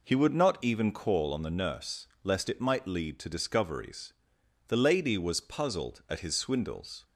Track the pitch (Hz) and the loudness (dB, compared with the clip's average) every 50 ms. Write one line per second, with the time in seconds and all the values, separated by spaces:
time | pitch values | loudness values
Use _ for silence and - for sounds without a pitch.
0 | _ - 131 131 147 151 139 160 180 190 - - - 120 113 104 110 107 95 - | _ 2 4 6 6 4 6 6 6 4 4 4 0 0 2 4 2 0 0 0
1 | - 113 98 85 76 73 71 78 78 80 85 90 95 85 64 - - - - - | 0 2 2 2 2 0 -2 -4 -4 -2 -2 -2 -2 -2 -4 -6 -8 -10 -10 -12
2 | - _ _ _ _ 95 95 92 - - - - 123 127 131 123 - 95 90 87 | -12 _ _ _ _ 0 0 0 0 -4 -4 -2 0 0 0 0 -2 -2 -2 -2
3 | 80 78 71 - - 82 80 82 - - - 113 104 85 76 62 - - - - | -2 -4 -6 -8 -10 -8 -4 -4 -4 0 0 0 0 0 -4 -8 -8 -10 -14 -14
4 | - - _ _ _ _ _ _ _ _ _ _ _ - 113 120 127 143 175 185 | -16 -16 _ _ _ _ _ _ _ _ _ _ _ -2 0 4 4 4 4 4
5 | 160 135 107 95 85 87 82 - - - - - 147 139 101 85 65 62 - - | 2 0 0 0 0 0 -2 -2 -6 -8 -6 -4 -4 -4 -2 -4 -6 -6 -10 -14
6 | _ _ 80 - - 82 - - - - 131 127 101 - 53 50 - - - - | _ _ -8 -6 -4 -4 -4 -4 -2 0 -2 -2 0 -4 -6 -10 -12 -14 -16 -18
7 | - _ _ | -18 _ _